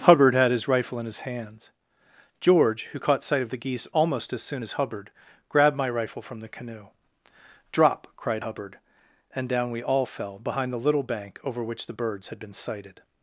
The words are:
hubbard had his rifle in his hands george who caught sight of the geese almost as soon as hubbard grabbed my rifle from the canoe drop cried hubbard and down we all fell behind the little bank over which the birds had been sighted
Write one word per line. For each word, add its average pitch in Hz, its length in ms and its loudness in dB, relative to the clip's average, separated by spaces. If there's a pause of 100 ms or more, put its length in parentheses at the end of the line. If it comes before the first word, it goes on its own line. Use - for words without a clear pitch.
hubbard 139 280 10
had 127 160 4
his 120 180 0
rifle 127 300 0
in 117 80 -8
his 110 160 -8
hands 113 480 -12 (720)
george 143 460 4
who - 140 -12
caught 139 240 2
sight 139 200 0
of 113 60 -6
the 123 80 -6
geese 127 360 -4
almost 156 400 0
as 120 80 -6
soon 131 220 -8
as 113 120 -8
hubbard 113 380 -4 (380)
grabbed 147 260 4
my 135 140 -2
rifle 117 340 -4
from 117 160 -12
the 110 80 -12
canoe 113 400 -14 (880)
drop 151 420 4
cried 113 300 -4
hubbard 104 360 -10 (560)
and 131 140 -4
down 123 240 0
we 117 100 -6
all 135 220 2
fell 101 340 -8
behind 123 360 -4
the 120 100 -6
little 143 200 2
bank 107 400 -6
over 120 200 -4
which 113 220 -6
the 120 80 -10
birds 107 380 -6
had 107 100 -10
been 104 140 -12
sighted 101 500 -10 (180)